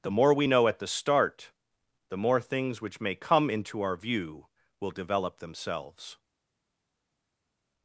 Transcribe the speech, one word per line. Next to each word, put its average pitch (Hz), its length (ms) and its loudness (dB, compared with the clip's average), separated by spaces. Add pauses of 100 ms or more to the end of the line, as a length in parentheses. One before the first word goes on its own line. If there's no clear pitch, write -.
The 98 80 -4
more 127 220 6
we 143 140 4
know 127 240 6
at 104 100 -2
the 98 80 -8
start, - 640 0 (580)
the 95 60 -8
more 117 240 2
things 131 420 -4
which 104 200 -10
may 98 140 -2
come 151 340 2
into 107 320 -4
our 92 160 -2
view 87 500 -6 (320)
will 98 120 -6
develop 92 480 -4
themselves." 80 800 -10 (1700)